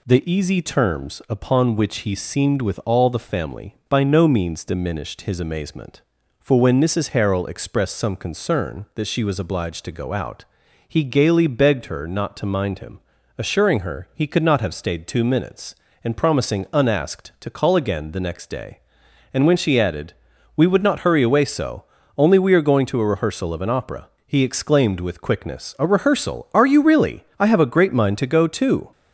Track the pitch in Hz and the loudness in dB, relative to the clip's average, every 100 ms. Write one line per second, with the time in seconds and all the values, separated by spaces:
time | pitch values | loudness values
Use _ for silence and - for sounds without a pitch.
0 | - 127 - 185 185 190 - - 107 73 | 4 2 2 -2 0 -2 -2 0 0 0
1 | 69 - - 107 - 127 123 107 104 - | -8 -14 -10 -10 0 2 2 0 -2 -2
2 | 104 98 - 143 139 143 113 92 - 120 | -6 -6 -6 -2 0 0 -2 -4 0 2
3 | 127 120 - 92 76 57 82 _ _ 139 | 2 0 -4 -4 -4 -8 -14 _ _ 0
4 | 139 151 165 120 87 80 - 92 90 80 | 4 4 4 4 0 -4 -4 -4 -2 -4
5 | 73 - - 87 82 80 73 - - - | -8 -10 -8 -6 -4 -6 -8 -12 -16 -20
6 | _ _ _ _ - 127 127 127 160 175 | _ _ _ _ 0 4 4 4 2 0
7 | 147 131 104 92 87 87 - 117 95 - | -2 0 2 0 -4 -10 -6 -4 -4 -4
8 | 110 92 90 - - 160 71 64 104 - | -4 -4 -8 -8 -2 -2 -2 -8 -12 -8
9 | 104 - 104 95 87 92 85 - - 78 | -6 -4 -4 -4 -4 -4 -6 -8 -12 -10
10 | 67 101 64 - - _ _ _ _ 165 | -8 -6 -6 -10 -20 _ _ _ _ -4
11 | 139 139 156 170 165 117 143 131 - 73 | 0 2 4 4 2 4 2 2 -4 -8
12 | 80 98 101 - 101 98 101 95 117 - | -4 -4 -4 -4 -4 -2 -2 -4 -12 -18
13 | _ _ _ - 117 - 208 120 85 71 | _ _ _ -10 -4 2 2 2 -2 -8
14 | - - 151 165 160 143 104 - - 85 | -12 -8 -2 0 2 2 0 -4 -6 -6
15 | 87 120 117 127 71 - - - _ _ | -4 -2 0 0 -4 -14 -20 -20 _ _
16 | 117 117 165 147 - 101 95 151 127 98 | -8 0 0 0 0 -4 -2 0 0 0
17 | 69 - - _ - - 156 185 113 80 | -6 -12 -18 _ -14 -2 2 2 0 -4
18 | 78 87 90 85 - 67 50 - _ _ | -4 -6 -6 -8 -10 -10 -10 -18 _ _
19 | _ _ _ 131 147 175 - 127 98 76 | _ _ _ 2 2 2 2 2 0 -4
20 | 80 _ _ _ _ - 175 185 202 147 | -12 _ _ _ _ 2 4 4 2 0
21 | 175 160 117 143 143 - 67 60 _ _ | 2 2 4 2 0 -4 -8 -10 _ _
22 | _ - 156 190 190 180 147 139 127 127 | _ 2 4 6 6 4 4 2 2 0
23 | 107 98 110 - 87 82 98 127 - 64 | 0 0 -2 -4 -6 -4 -2 -4 -6 -14
24 | - _ _ 143 131 - - 147 117 92 | -14 _ _ 0 0 -4 2 4 4 0
25 | 87 - - 110 82 65 - - 160 196 | -6 -6 -4 -4 -4 -12 -14 -6 0 2
26 | 285 285 - 62 - - 262 294 302 311 | 2 0 -2 -8 -2 2 6 6 6 4
27 | 76 - _ _ 208 214 139 156 190 127 | 2 -2 _ _ 2 4 4 4 2 2
28 | 104 104 131 160 165 - 262 - - _ | 0 0 0 2 0 0 0 0 -4 _
29 | _ | _